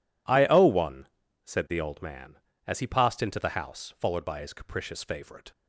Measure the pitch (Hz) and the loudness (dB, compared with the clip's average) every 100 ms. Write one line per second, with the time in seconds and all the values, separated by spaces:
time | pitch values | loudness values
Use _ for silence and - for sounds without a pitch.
0 | _ _ - 135 139 160 180 90 80 67 | _ _ 0 4 8 8 8 6 0 -6
1 | - _ _ _ - - 80 85 76 71 | -20 _ _ _ -6 -4 -2 -4 -4 -8
2 | 80 67 65 73 _ _ - 92 131 131 | -14 -14 -18 -20 _ _ -10 -8 -2 2
3 | 123 - 107 101 82 95 69 - - _ | 2 0 -6 -4 -6 -6 -10 -14 -18 _
4 | 104 87 80 76 71 - - - - 82 | -4 -4 -6 -10 -12 -14 -10 -10 -8 -14
5 | - 76 71 - - _ | -10 -12 -12 -20 -20 _